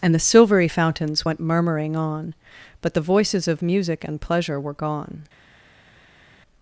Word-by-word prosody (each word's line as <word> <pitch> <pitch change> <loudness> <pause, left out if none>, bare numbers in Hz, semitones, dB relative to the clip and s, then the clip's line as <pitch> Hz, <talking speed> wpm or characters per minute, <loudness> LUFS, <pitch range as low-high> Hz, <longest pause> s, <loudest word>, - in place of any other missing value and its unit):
And 170 -2 +4
the - - +2
silvery 205 -1 +6
fountains 160 -1 -1
went 160 -1 -2
murmuring 165 -1 -1
on, 155 +1 -6 0.5
But 170 - -3
the 175 - 0
voices 190 +1 +1
of 165 0 -2
music 175 -2 -2
and 150 0 -8
pleasure 170 -4 -3
were 145 0 -8
gone. 150 0 -8
165 Hz, 145 wpm, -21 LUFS, 155-175 Hz, 0.5 s, silvery